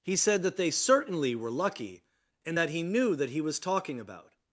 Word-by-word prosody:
He 190 - -3
said 200 +1 +4
that 185 0 -1
they 175 -4 +1
certainly 165 - +2
were 115 0 -6
lucky, 110 - -4 0.4
and 165 +1 -1
that 165 -2 +2
he 165 +1 -3
knew 225 +3 +1
that 140 -3 -2
he 155 +4 -3
was 155 -1 -2
talking 185 -7 -3
about. 95 -6 -17
165 Hz, 210 wpm, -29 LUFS, 135-190 Hz, 0.4 s, said